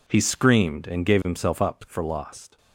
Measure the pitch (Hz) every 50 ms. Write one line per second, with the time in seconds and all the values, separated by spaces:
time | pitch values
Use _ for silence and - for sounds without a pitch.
0 | _ _ - 110 - - - _ - 131 123 110 95 80 73 73 - - 87 87
1 | 90 101 104 98 90 90 82 - - 87 82 - 101 87 - _ - _ - 92
2 | 82 80 80 76 73 - - - - - _ _ _ _